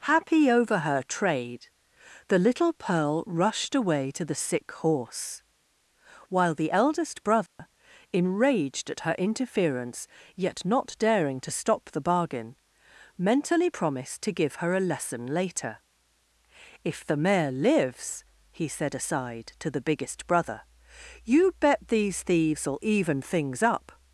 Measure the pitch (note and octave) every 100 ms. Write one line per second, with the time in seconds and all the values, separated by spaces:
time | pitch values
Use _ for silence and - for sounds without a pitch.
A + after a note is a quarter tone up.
0 | - D#4+ - D#4+ C#4+ A#3+ A3+ G3+ D3+ C#3
1 | - - G3 C#3 A#2+ A#2+ - _ _ _
2 | - - _ F#3 G3+ B3 E4+ - - E3+
3 | D3 D#3 - E3+ G3+ - - C#4 G3+ D3
4 | C3+ - D#3 D3 - F3 - - D#3+ D3+
5 | A2+ - - - _ _ _ _ _ _
6 | - - - F#3 F3 D#3 D#3 F#3 C4+ D#4+
7 | D#4 - - A3 F#3+ - - _ _ -
8 | _ F#3 F3+ F#3+ C4+ A#3+ C#3 - - -
9 | E3 - F#3 A3 B3+ - E3+ B2+ B2 -
10 | - - - - F3+ - F#3 B3+ - -
11 | G#3+ G#3+ D3 C3 - - - A3 - D#3+
12 | C#3+ F3 E3 B2 A2+ - _ _ _ -
13 | - - F3+ C4 - E4+ F4 - E3 C3
14 | - - - F#3 D3 - E3+ F#3+ F#3 C#3
15 | - A#2+ A#2+ D#3+ F#3 - B2 G#2+ _ _
16 | _ _ _ _ _ - - - E3+ -
17 | - D3 E3+ G3 D3 C3 G3 D4+ C3 -
18 | - - _ _ _ - D#3+ - D3 C3
19 | - D3+ B2+ A#2 - - D#3+ C#3 C#3 D3+
20 | C3 - - F3 D#3+ A2 - _ _ -
21 | - - - C#4 F#4 - D4 C4 - A3+
22 | G3+ F3 - E3+ D#3+ D3+ - C#3 G#3+ G#3+
23 | F3 C3+ - F3 C#3+ B2+ A#3 G#3 - -
24 | _